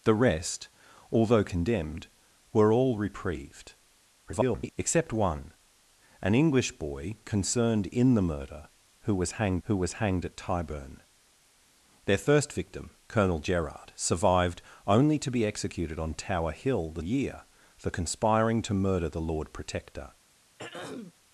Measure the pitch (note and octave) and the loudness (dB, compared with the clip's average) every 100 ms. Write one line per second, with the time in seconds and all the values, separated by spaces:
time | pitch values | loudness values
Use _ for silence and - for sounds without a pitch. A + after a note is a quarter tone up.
0 | - G#2+ B2 D#2+ - - - _ - - | 4 4 4 2 -4 -10 -14 _ -20 -20
1 | - A#2+ A2 A2+ F#2+ F2 E2+ A2 D#2 E2 | -2 2 4 4 4 -2 0 -2 -4 -10
2 | - _ _ _ _ A2+ G#2+ A2+ C3 G#2+ | -14 _ _ _ _ 4 6 6 2 0
3 | G2+ - G2 D2+ C#2 - - - _ _ | -4 -4 -6 -6 -10 -18 -20 -20 _ _
4 | _ _ - E2+ B2+ G#2+ - - - E3 | _ _ -10 -2 0 -2 -6 -6 -2 -2
5 | - A2 F#2+ D2 D2 _ _ _ _ _ | 0 0 0 -2 -10 _ _ _ _ _
6 | _ _ F#2+ A#2 D#3+ C3+ - - D2+ C#2 | _ _ 2 4 4 4 0 -6 -8 -8
7 | E2 A2 - G#2+ F#2 B2 A#2 A2 F#2 B2 | -10 -12 -4 -2 0 0 2 2 0 2
8 | B2+ A#2 F2+ D2 C2+ D2+ D2 _ _ _ | 4 4 2 -2 -8 -14 -18 _ _ _
9 | - G2 F2 - G#2 F2+ - G2+ F2 - | -2 0 -2 -2 -2 -2 -2 -2 -2 -2
10 | G#2+ F#2 D#2+ - - F2 D#2 D2+ C#2 D2 | -2 -2 -4 -10 -6 -4 -4 -10 -12 -18
11 | _ _ _ _ _ _ _ _ _ _ | _ _ _ _ _ _ _ _ _ _
12 | - G2 - D3 - - - - D2 _ | 0 0 4 2 2 -6 -8 -12 -14 _
13 | _ A2+ F#2+ E2 D2+ F2 D2+ - - - | _ 2 2 2 0 0 -2 -8 -20 -8
14 | - F2 G2 F2+ F2+ E2+ - - - G#2 | -4 2 4 4 2 -2 -18 -10 2 4
15 | D3+ D3+ C#3 B2 G#2+ - F#2+ - D#2+ D#2 | 6 2 -2 0 -2 -2 -8 -6 -6 -4
16 | D#2+ D#2 - F#2 E2 D2+ C3+ A#2 D#2+ D#2+ | -6 -6 -4 -2 -2 -2 -2 -2 -4 -6
17 | E2 C3+ F#2+ - - _ _ _ - - | -4 -2 -2 -8 -20 _ _ _ -6 -4
18 | E2 - A2 A2 A2+ A2+ - G2 G2 F#2 | -4 0 2 4 4 0 0 0 2 0
19 | E2 E2+ D#2+ D#2 D2+ - D#2 - - - | -2 -4 -4 -4 -6 -12 -8 -8 -10 -16
20 | C#2 _ _ _ _ _ - - F4+ C4 | -16 _ _ _ _ _ -16 -14 -12 -14
21 | F3+ _ _ | -16 _ _